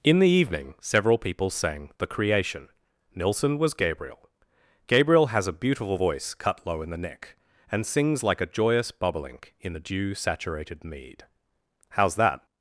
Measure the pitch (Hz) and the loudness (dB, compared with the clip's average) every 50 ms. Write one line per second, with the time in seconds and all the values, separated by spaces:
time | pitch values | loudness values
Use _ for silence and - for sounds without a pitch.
0 | - 147 160 185 190 180 180 185 170 104 80 76 69 67 64 _ - - - 107 | 6 6 6 6 6 6 6 4 4 2 -2 -6 -6 -12 -18 _ -6 0 0 2
1 | 101 113 117 113 - 95 82 - 95 95 - - - 82 76 73 73 - - _ | 4 4 2 2 0 -6 -4 -2 -4 -4 -2 -2 -4 -4 -4 -6 -12 -16 -8 _
2 | 90 - - - 107 104 104 101 92 - - 73 67 _ _ _ _ _ _ _ | -8 -6 -4 -2 0 2 2 2 0 -2 -8 -10 -16 _ _ _ _ _ _ _
3 | _ _ _ 92 87 98 107 - - 143 147 147 160 156 - - 98 85 80 - | _ _ _ -2 -2 -2 0 0 0 -2 0 0 -2 -2 0 -2 -2 -2 -2 -4
4 | 71 64 - _ _ _ _ _ _ _ _ _ _ _ _ _ _ - 120 127 | -10 -14 -14 _ _ _ _ _ _ _ _ _ _ _ _ _ _ 2 4 4
5 | 147 151 165 160 156 123 110 107 92 95 80 - 123 127 135 - 113 98 98 87 | 6 6 6 4 4 4 2 0 0 -2 -6 -4 -2 -2 -2 -2 -2 -4 0 0
6 | 92 87 73 67 - - - _ - 104 - - _ 90 85 80 80 82 85 85 | 0 0 0 -2 -8 -12 -12 _ -4 -4 -4 -4 _ -6 -6 -6 -6 -8 -8 -8
7 | 87 82 - _ - - - _ _ _ _ _ _ _ - 104 107 - - 147 | -8 -10 -12 _ -20 -20 -20 _ _ _ _ _ _ _ -4 -4 -4 -2 0 0
8 | 143 151 151 127 110 104 92 - 92 82 - - 110 113 117 120 98 - - _ | 2 2 0 0 0 0 0 0 -2 -4 0 0 2 2 2 0 -2 -4 -6 _
9 | 92 90 80 80 71 65 62 - - - _ _ - 92 82 82 80 - 95 95 | -4 -4 -2 -4 -10 -10 -14 -18 -20 -20 _ _ -10 -8 -8 -8 -8 -6 -4 -4
10 | 101 98 98 - - - 82 - - 87 80 76 76 - 85 78 - 82 78 69 | -4 -4 -6 -4 -4 -4 -4 -4 -6 -8 -8 -8 -8 -10 -14 -14 -12 -14 -14 -14
11 | 65 64 - - - _ _ _ _ _ _ _ _ _ _ _ _ _ - - | -16 -18 -20 -20 -20 _ _ _ _ _ _ _ _ _ _ _ _ _ 0 2
12 | 101 92 82 107 113 101 67 67 _ _ _ _ | 2 2 4 2 2 2 2 -2 _ _ _ _